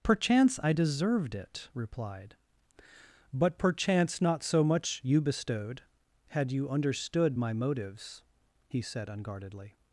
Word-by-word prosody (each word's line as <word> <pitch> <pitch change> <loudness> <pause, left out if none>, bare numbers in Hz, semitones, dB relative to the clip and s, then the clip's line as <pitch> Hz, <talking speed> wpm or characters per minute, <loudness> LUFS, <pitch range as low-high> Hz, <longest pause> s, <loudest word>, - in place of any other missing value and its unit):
"Perchance 245 +4 +5
I 155 +1 +3
deserved 165 - +1
it," 100 -2 -11
replied. 105 -4 -10 1.0
"But 170 +7 +1
perchance 180 -2 +2
not 170 -4 +2
so 160 -2 +3
much 160 +2 +1
you 140 +4 +4
bestowed, 125 -5 -4 0.5
had 140 -4 -2
you 135 +1 -2
understood 145 +1 0
my 120 -2 -2
motives," 110 -4 -5 0.5
he 125 - -4
said 110 -2 -8
unguardedly. 100 -1 -12
135 Hz, 120 wpm, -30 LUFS, 110-165 Hz, 1.0 s, Perchance